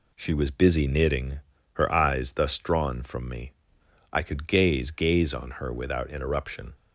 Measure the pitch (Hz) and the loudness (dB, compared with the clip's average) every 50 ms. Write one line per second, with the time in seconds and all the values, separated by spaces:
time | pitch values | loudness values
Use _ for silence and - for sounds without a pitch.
0 | _ _ _ - - - 80 73 73 71 - - 92 90 85 80 73 67 67 76 | _ _ _ -10 -4 -2 0 0 0 -2 2 6 6 6 6 4 2 2 4 4
1 | 80 76 71 64 64 65 69 71 - _ _ _ _ _ _ - 78 - 80 82 | 4 4 2 0 -4 -6 -8 -10 -12 _ _ _ _ _ _ -2 0 2 4 4
2 | 78 71 67 65 64 62 - - 76 73 - - - - 85 80 76 69 62 62 | 4 4 2 0 -2 -4 0 0 0 0 0 -2 0 0 0 2 2 0 -2 -6
3 | 64 - - 62 62 60 62 58 62 67 _ _ _ _ _ _ _ _ _ _ | -8 -8 -10 -10 -8 -8 -8 -10 -10 -14 _ _ _ _ _ _ _ _ _ _
4 | _ _ - 78 82 - 80 71 76 - 101 95 92 90 76 67 62 - - - | _ _ -4 -4 -4 -4 -8 -8 -4 2 4 4 4 4 2 0 -2 -6 -4 0
5 | 82 82 85 87 82 71 - 62 64 64 62 - 67 64 60 62 64 67 65 62 | 2 4 4 4 2 2 -2 -6 -8 -10 -10 -8 -8 -8 -6 -6 -6 -6 -6 -6
6 | 64 67 73 71 65 65 73 71 - - - - - 64 64 _ _ _ | -6 -8 -8 -8 -4 -2 -4 -4 -4 -6 -14 -12 -14 -16 -18 _ _ _